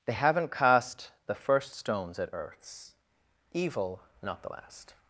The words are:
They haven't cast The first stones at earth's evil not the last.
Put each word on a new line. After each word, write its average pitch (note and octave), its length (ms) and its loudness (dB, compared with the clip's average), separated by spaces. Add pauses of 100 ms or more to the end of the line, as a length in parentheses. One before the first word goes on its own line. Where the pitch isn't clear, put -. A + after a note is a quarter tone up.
They A#2+ 80 -4
haven't D3+ 380 4
cast - 600 4 (160)
The G#2 80 -2
first - 400 0
stones F#2+ 460 -4
at F2+ 120 -4
earth's - 600 -12 (580)
evil A#2+ 500 -4 (200)
not F#2 200 -6
the - 80 -10
last. - 480 -16 (140)